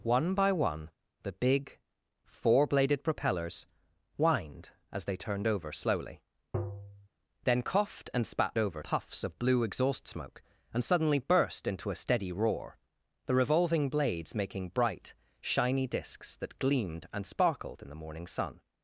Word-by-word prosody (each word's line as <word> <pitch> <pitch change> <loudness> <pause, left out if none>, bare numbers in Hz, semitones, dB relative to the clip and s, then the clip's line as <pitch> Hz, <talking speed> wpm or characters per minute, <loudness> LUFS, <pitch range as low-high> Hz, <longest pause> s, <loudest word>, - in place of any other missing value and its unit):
One 125 +10 +2
by 195 0 +4
one 80 - -1 0.3
the 100 - -5
big, 130 +8 0 0.5
four 125 +5 +4
bladed 140 0 +2
propellers 85 - -1 0.5
whined 75 -3 0 0.2
as - - -3
they 100 - -2
turned 100 +2 -4
over 100 -9 0
slowly, - - -2 1.2
then 125 -1 +3
coughed 205 +7 -1
and 120 -2 +1
spat 115 - +1
over 95 -9 0
puffs 75 - -2
of - - -6
blue 125 -1 +3
exhaust 130 +5 0
smoke - - -8 0.3
and 120 +1 +1
suddenly 155 -5 +4
burst 175 +8 +2
into 95 -4 -2
a - - -4
steady 100 -7 +1
roar, 110 +5 -2 0.5
the 130 - 0
revolving 150 +3 +3
blades 130 - 0
making 95 -3 -4
bright, 115 0 -1 0.3
shiny 130 +1 +1
disks - - -2
that - - -9
gleamed 115 - 0
and - - -3
sparkled - - 0
in - - -14
the 75 - -12
morning 80 +2 -10
sun. - - -1
120 Hz, 145 wpm, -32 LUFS, 95-140 Hz, 1.2 s, by